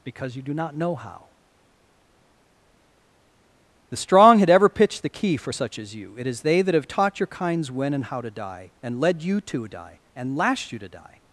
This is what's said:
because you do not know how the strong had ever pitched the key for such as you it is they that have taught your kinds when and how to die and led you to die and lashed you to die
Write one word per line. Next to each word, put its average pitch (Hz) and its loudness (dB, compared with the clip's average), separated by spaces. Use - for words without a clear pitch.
because 131 -12
you 135 -12
do 139 -8
not 156 -6
know 165 -4
how 107 -16
the 123 -10
strong 214 8
had 185 4
ever 190 6
pitched - 0
the - -4
key 190 -2
for - -8
such 120 -6
as 107 -14
you 101 -16
it 123 -8
is 120 -6
they 165 2
that 185 0
have 147 2
taught 196 -2
your 196 -2
kinds 170 -4
when 135 -4
and 139 -4
how 123 -8
to 117 -10
die 95 -12
and 120 -6
led 160 0
you 196 -2
to 117 -8
die 87 -16
and 131 -6
lashed 233 -2
you 117 -12
to 98 -14
die - -20